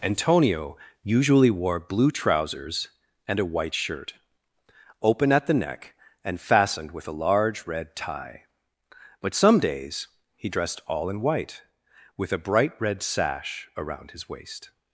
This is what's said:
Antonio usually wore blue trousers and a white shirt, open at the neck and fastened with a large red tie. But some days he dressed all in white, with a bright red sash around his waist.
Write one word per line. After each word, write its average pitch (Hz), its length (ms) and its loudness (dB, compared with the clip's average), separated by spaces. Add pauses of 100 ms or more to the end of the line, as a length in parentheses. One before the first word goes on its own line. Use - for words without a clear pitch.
Antonio 101 760 0 (260)
usually 131 480 6
wore 87 280 -2
blue 104 300 2
trousers 78 800 -2 (400)
and 101 120 0
a 101 60 0
white 82 300 -2
shirt, - 400 -8 (880)
open 123 300 4
at 143 140 4
the 165 80 0
neck 73 400 -4 (300)
and 87 160 -6
fastened 101 520 2
with 80 140 -12
a 78 140 -8
large 104 480 0
red 82 280 -8
tie. 67 480 -12 (760)
But 98 120 -4
some 202 260 6
days 69 480 -6 (300)
he 107 100 -8
dressed - 400 -4
all 80 220 -4
in 101 100 -6
white, 127 440 -4 (520)
with 92 160 -4
a 95 60 0
bright 107 420 2
red 101 220 -2
sash - 760 -4
around 73 360 -10
his - 180 -18
waist. - 400 -14 (240)